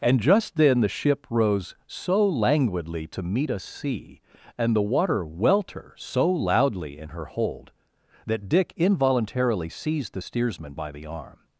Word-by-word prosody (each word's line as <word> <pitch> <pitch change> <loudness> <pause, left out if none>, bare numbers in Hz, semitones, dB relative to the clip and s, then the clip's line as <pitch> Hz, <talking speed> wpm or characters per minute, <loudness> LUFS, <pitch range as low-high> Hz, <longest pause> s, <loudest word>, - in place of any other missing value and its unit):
And 125 +1 +4
just 195 - +4
then 140 -6 +5
the 105 - +4
ship 140 +6 -1
rose 105 -5 +1
so 200 +3 +1
languidly 105 - 0
to 95 - -8
meet 110 - -1
a 100 - -3
sea, 130 +4 -7 0.4
and 115 -1 +1
the 105 - +4
water 110 - +1
welter 110 - 0
so - - 0
loudly 115 - +1
in 75 0 -12
her 80 -1 -9
hold, - - -5 0.5
that 110 -3 -3
Dick 185 - +2
involuntarily 125 - +2
seized 150 - -4
the 95 - -6
steersman 90 -9 -4
by 75 0 -7
the 75 +2 -13
arm. 80 -4 -11
115 Hz, 155 wpm, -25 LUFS, 90-145 Hz, 0.5 s, then